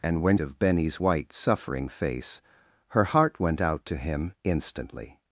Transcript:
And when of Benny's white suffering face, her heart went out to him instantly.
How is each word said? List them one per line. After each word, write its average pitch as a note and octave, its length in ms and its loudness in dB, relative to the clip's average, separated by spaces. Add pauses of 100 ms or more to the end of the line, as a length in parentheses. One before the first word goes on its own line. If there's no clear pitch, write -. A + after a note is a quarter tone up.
And E2 180 0
when F#2+ 180 4
of C#2+ 180 -8
Benny's F2 440 2
white F2 320 0
suffering C#2 560 -2
face, - 540 -6 (480)
her G#2 160 4
heart D#3 340 2
went E2 220 2
out D#2+ 240 0
to E2+ 100 -4
him D2+ 380 -4 (100)
instantly. B1 760 -4 (140)